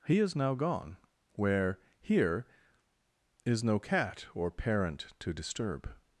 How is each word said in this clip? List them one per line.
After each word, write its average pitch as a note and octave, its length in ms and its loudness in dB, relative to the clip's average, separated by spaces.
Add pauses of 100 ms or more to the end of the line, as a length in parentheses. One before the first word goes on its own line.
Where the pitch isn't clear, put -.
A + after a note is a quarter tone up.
He F3+ 140 4
is G3+ 160 0
now C3+ 200 0
gone B2+ 420 -4 (360)
where G2 460 2 (200)
here A2+ 480 2 (960)
is A#2 180 0
no G#2+ 160 2
cat C#3 540 -2
or F2 180 -2
parent F#2+ 560 -2 (120)
to F2 140 -6
disturb. D#2+ 600 -6 (280)